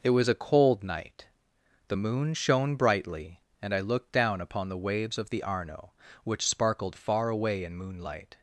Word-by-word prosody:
It - - +3
was 125 0 +5
a 120 - +4
cold 135 -7 +5
night; 95 - -8 0.6
the 100 - -2
moon 125 +10 -1
shone 140 -2 +2
brightly, 85 - 0 0.2
and 100 -1 -3
I 95 - +2
looked 120 +5 -3
down 115 -7 +3
upon 95 +2 -6
the 95 - -6
waves 105 +4 -3
of 110 -1 -5
the - - -3
Arno, 90 -5 -7 0.3
which - - -2
sparkled 110 -4 +1
far 110 +1 -1
away 105 -4 -1
in 85 0 -10
moonlight. 90 -1 -11
105 Hz, 180 wpm, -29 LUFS, 95-120 Hz, 0.6 s, was